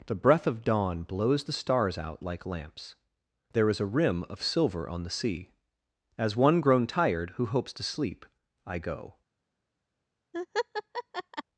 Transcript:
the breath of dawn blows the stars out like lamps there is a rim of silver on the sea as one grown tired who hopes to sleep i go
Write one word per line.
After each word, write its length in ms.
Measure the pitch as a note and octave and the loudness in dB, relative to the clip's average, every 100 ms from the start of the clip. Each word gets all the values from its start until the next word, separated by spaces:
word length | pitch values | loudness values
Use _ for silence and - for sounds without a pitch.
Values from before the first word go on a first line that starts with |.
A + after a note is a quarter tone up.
| - | -6
the 80 | |
breath 320 | G2 B2+ E3 - | 2 6 6 2
of 160 | A2+ | -2
dawn 400 | A2+ G#2+ F#2+ F2 | 0 2 2 -2
blows 400 | E2 F#2+ A2+ C#3+ | -4 0 2 0
the 100 | - | -2
stars 460 | D3+ - B2+ G2+ F2 | -6 0 2 2 -2
out 240 | D#2 D#2 | -8 -8
like 240 | F2+ F2 F#2 | -8 -8 -6
lamps 500 | E2+ D#2 - - - _ _ _ _ _ | -8 -8 -16 -18 -20 _ _ _ _ _
there 160 | A#2 G#2+ | 2 2
is 140 | G#2 | 2
a 100 | G2+ | 0
rim 320 | A#2+ D#3+ F2 - | 2 2 0 -4
of 120 | F#2+ | -6
silver 460 | - E3 D3 F2 D2+ | -2 2 0 0 -6
on 160 | F2 | -6
the 60 | E2+ | -6
sea 420 | - A#2 E2+ F#2 _ _ _ _ _ _ - | -4 -2 -4 -8 _ _ _ _ _ _ -4
as 200 | A2+ G#2+ | -2 4
one 240 | C#3 E3+ | 6 6
grown 240 | C#3+ B2+ A#2 | 6 4 4
tired 460 | - D#3+ E2+ F2 | 0 0 0 -4
who 160 | - A#2+ | -4 0
hopes 260 | B2+ - | -2 -2
to 100 | - | -10
sleep 400 | - - A#2+ F2 - _ _ _ - | -8 -4 -4 -4 -18 _ _ _ -8
i 120 | F2 | -6
go 380 | E2+ D#2 - _ _ _ _ _ _ _ _ _ _ _ _ E4+ F4+ - - G#4+ _ A#4+ - - - - - | -6 -8 -10 _ _ _ _ _ _ _ _ _ _ _ _ -10 -4 -4 -4 -8 _ -12 -10 -12 -10 -14 -12